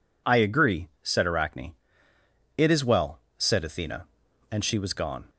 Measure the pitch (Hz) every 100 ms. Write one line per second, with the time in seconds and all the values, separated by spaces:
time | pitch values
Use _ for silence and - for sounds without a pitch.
0 | _ _ 127 120 107 127 143 82 85 _
1 | - - 87 82 78 - 65 - _ _
2 | _ _ _ _ _ - 151 160 123 104
3 | 73 - _ _ - 101 80 - 78 -
4 | - _ _ _ _ 107 - 107 95 -
5 | 80 64 -